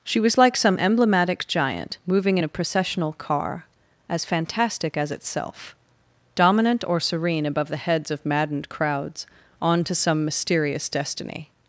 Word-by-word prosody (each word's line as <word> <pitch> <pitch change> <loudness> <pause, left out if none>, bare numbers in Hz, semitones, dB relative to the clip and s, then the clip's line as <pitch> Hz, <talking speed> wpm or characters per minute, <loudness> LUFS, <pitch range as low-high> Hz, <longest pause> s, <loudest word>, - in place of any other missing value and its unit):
She - - 0
was 225 +1 +3
like 255 -1 +7
some 195 -5 +4
emblematic 185 -3 +3
giant, 135 -1 -2
moving 190 0 +2
in 175 - +2
a - - -1
processional 175 -1 -2
car, 150 +2 -4 0.4
as 170 -1 -2
fantastic 170 -1 -2
as 150 -1 -2
itself, - - -8 0.6
dominant 220 +6 +4
or 175 -1 +1
serene 165 -1 -1
above 150 0 -2
the 155 - -4
heads 160 0 -2
of 150 0 -6
maddened 145 -1 -1
crowds, 150 0 -3 0.4
on 170 +1 +2
to 180 - -3
some 160 -2 +2
mysterious 155 -1 0
destiny. 150 +1 -6
165 Hz, 150 wpm, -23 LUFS, 150-185 Hz, 0.6 s, like